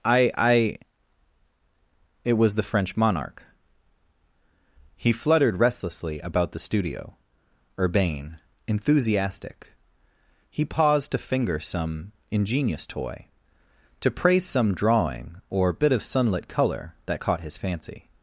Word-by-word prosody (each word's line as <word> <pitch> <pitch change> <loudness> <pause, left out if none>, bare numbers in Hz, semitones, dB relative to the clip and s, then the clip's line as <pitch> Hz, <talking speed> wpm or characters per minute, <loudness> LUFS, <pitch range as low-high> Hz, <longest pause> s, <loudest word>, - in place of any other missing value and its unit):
I 125 +1 +5
I 120 -2 +3 1.5
It 120 - +3
was 110 -2 +4
the 110 - 0
French 105 -3 -2
monarch. 105 - 0 1.5
He 120 - +2
fluttered 145 - +3
restlessly 85 -10 +1
about 85 +1 -2
the - - -6
studio, 95 -7 -3 0.6
urbane, 85 -5 -1 0.3
enthusiastic. 105 -4 0 0.8
He 150 - -2
paused 150 -2 +2
to - - 0
finger 130 -12 -2
some 80 +4 -4 0.2
ingenious 110 - 0
toy, - - -8 0.7
to - - +2
praise 180 0 +3
some 120 - +3
drawing 95 - 0
or 95 -2 +1
bit 150 -1 +2
of 125 -5 +2
sunlit 115 -9 0
color 80 +1 -2
that - - -4
caught - - -1
his 75 -2 -1
fancy. 90 -4 -7
105 Hz, 115 wpm, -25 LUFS, 85-120 Hz, 1.5 s, I